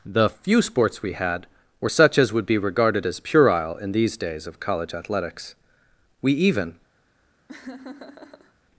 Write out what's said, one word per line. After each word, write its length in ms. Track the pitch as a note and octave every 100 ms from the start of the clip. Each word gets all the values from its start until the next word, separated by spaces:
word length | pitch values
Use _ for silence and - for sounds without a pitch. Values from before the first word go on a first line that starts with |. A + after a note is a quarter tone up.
The 260 | - G#2 G#2+
few 320 | - - A#3
sports 400 | - - A2 -
we 100 | G2+
had 320 | E2+ F2+ F2 - _ _ _
were 100 | A#2
such 300 | - D3+ -
as 140 | B2
would 140 | A2+ G2+
be 120 | G#2+
regarded 480 | G2 F#2 A2+ G#2 F2+
as 140 | E2
puerile 600 | - D#3 B2+ F2 D#2+ E2+
in 160 | G2
these 220 | G#2 A2+ -
days 300 | F2 D#2 E2+
of 140 | -
college 340 | - F2+ E2
athletics. 600 | E2+ E2 G2+ E2+ - - _ _ _ _ _ _ _
We 120 | C3
even 440 | C#3+ F#3+ G#2 E2+ E2+ _ _ _ _ _ _ _ - C4 B3+ C4+ C#4+ - - - - _ _ _